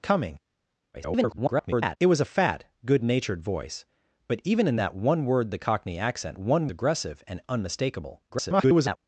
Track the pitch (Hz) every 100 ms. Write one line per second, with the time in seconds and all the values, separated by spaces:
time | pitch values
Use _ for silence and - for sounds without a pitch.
0 | - 202 92 73 _ _ _ _ _ -
1 | - 240 208 - 131 139 - 127 107 -
2 | 180 160 143 - 170 80 - _ 117 139
3 | 117 127 - 90 87 90 71 - - _
4 | _ _ - 117 175 220 185 113 95 95
5 | 117 165 131 127 113 92 - 107 - 85
6 | 117 - 85 85 98 160 147 82 127 160
7 | 82 73 - 87 - 123 92 - 135 -
8 | 71 - _ - - 190 131 165 123 -